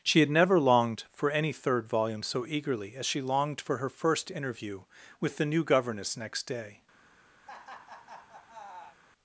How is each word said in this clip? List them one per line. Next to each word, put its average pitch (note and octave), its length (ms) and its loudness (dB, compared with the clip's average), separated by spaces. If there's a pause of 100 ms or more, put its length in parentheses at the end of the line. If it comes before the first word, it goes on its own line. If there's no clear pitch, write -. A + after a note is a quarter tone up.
She - 160 4
had D3 100 6
never F3 300 6
longed A#2+ 520 4
for - 180 -2
any D3+ 240 -2
third B2 340 -2
volume A2 360 -2
so B2 220 -4
eagerly B2 520 -6
as C3+ 80 -8
she - 160 -4
longed C3+ 400 -2
for C#3 160 -2
her B2+ 120 -4
first - 420 -2
interview A2+ 500 -8 (380)
with - 180 -4
the D#3 80 0
new D#3 180 0
governess B2 540 2
next A2 300 -8
day. G#2+ 340 -10 (2500)